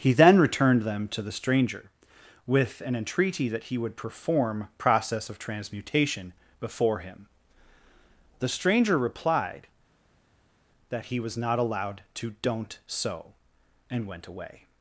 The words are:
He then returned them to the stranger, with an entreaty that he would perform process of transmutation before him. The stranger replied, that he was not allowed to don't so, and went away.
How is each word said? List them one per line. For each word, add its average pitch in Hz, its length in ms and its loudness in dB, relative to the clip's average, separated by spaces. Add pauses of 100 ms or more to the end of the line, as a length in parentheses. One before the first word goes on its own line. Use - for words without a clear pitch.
He 131 120 4
then 175 260 10
returned 131 420 4
them 104 280 -4
to - 120 -6
the 104 100 -6
stranger, 131 600 -2 (560)
with 127 360 0
an 123 120 -4
entreaty 151 540 -2
that 110 160 -6
he 127 120 -6
would 113 180 -4
perform 113 720 -2 (100)
process 113 500 2
of 104 100 -14
transmutation 104 920 -4 (300)
before 113 380 -2
him. 92 260 -16 (1120)
The 127 80 -2
stranger 208 500 2
replied, 123 680 -4 (1200)
that 117 160 -8
he 123 120 -4
was 113 180 -6
not 120 220 0
allowed 101 440 -4 (120)
to 113 260 -8
don't 113 460 -4
so, - 460 -8 (580)
and 117 160 -4
went 87 220 -12
away. 87 380 -14 (140)